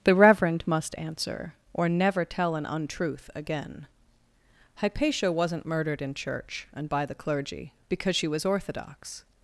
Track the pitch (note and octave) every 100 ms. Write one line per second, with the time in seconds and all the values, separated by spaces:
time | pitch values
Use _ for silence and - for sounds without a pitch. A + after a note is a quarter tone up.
0 | - F#3 G#3 G3+ E3+ E3 - D#3+ - -
1 | D#3+ D#3 - - E3 - _ - F3 F3
2 | F#3+ F#3+ E3+ - F3 D#3 D3 D#3 D3+ -
3 | E3+ C3+ - - D3 D#3 - - D3 _
4 | _ _ _ _ _ _ _ - G#3 -
5 | D4+ - F#3+ D#3+ E3+ E3 D#3 D#3+ D#3 D3
6 | C#3 C#3+ - B2+ - - - C#3+ D3+ C#3+
7 | D3 - - C#3+ C#3 C#2+ C#3+ _ _ F#3
8 | F#3+ F3 D#3+ D3+ F#3 G3 - - - -
9 | - - - _